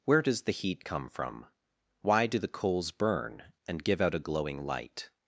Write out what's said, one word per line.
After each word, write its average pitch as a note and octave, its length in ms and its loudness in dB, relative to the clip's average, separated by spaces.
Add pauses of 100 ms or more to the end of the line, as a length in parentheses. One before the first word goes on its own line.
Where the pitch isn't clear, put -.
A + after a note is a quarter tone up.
Where D3+ 200 6
does B2+ 200 2
the - 80 0
heat - 360 -4
come C#2 240 -6
from? A#1 380 -8 (560)
Why G#2+ 220 4
do A2+ 140 0
the F#2+ 80 -2
coals F2+ 460 -2
burn G#2 580 -2 (160)
and E2 160 -6
give G2 180 2
out E2+ 140 4
a E2+ 40 -2
glowing D2 460 -4
light? B1+ 440 -8 (200)